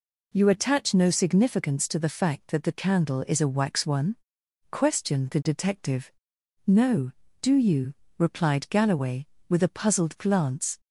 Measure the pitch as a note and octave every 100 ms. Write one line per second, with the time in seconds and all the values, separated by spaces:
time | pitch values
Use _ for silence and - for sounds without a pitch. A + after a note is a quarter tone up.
0 | _ _ _ G3 G3+ G3 - C#4 - F#3
1 | F3+ E3+ F3 F3+ B3 - - C#3 - E3+
2 | D#3 - F3+ C#3+ - D#3 E3 - F#3 F#3+
3 | D3 C3 - D3+ D3 C3+ C#3 - D#3 C#3
4 | D#3 A3+ _ _ _ _ _ - D4 D4
5 | - C#3 C3 D#3 D#3 D3 F#3+ G3 - C3
6 | - _ _ _ _ _ - G3 C4 G3+
7 | B2+ - - _ B3+ C#4 A3+ C#3+ C3 -
8 | - - E3+ - D#3+ C#3 - G3+ A3 D#3+
9 | C3 B2+ C#3+ - _ F3 F3+ - G#3+ G3
10 | D#3+ - G3 G3 C#3+ C3 - - _